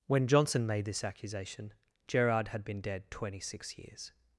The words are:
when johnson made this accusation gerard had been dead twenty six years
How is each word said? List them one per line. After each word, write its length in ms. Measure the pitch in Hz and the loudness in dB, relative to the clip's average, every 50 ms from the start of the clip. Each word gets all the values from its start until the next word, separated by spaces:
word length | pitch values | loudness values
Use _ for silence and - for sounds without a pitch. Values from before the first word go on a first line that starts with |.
| _ | _
when 200 | - 139 135 131 | 2 4 4 6
johnson 380 | 120 139 147 151 147 - 131 117 | 8 8 8 8 6 2 0 2
made 200 | 110 107 104 101 | 2 0 0 -2
this 180 | 107 98 - - | -2 -4 -4 -4
accusation 680 | 101 - - - 101 107 98 98 - - - 107 104 - _ _ _ _ _ _ | -6 -6 -6 -10 -8 -8 -8 -8 -8 -10 -12 -12 -14 -14 _ _ _ _ _ _
gerard 420 | - - 127 120 120 113 113 110 - | 0 2 4 4 4 4 2 0 -2
had 160 | - 110 104 | -6 -6 -6
been 160 | - 104 101 | -4 -6 -4
dead 300 | 95 104 98 92 101 _ | -4 -4 -6 -6 -8 _
twenty 300 | - - 117 101 98 92 | -8 -8 -6 -6 -6 -8
six 380 | - - - 98 - - - - | -10 -10 -10 -10 -12 -12 -14 -14
years 340 | - - - - - - _ _ _ _ _ | -16 -18 -14 -14 -16 -16 _ _ _ _ _